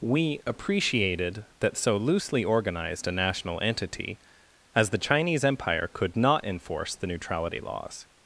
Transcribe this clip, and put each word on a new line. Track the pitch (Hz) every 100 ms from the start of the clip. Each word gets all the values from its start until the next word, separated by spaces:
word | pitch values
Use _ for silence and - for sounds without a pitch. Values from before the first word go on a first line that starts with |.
We | 117 147 160 147 -
appreciated | 117 - 202 - 120 95 87 87 104 - _
that | 107 -
so | 123
loosely | 101 117 196 - 131
organized | 98 113 101 85 82 78 -
a |
national | 90 92 92 90 85
entity | 107 113 95 - - 95 - - _ _ _
as | 113 107
the | 110
Chinese | - 147 175 139
Empire | 139 139 - 82 85
could | - 95
not | 113 127 151
enforce | 101 90 - 80 -
the | - 92
neutrality | 85 - 85 85 -
laws. | - - - - - _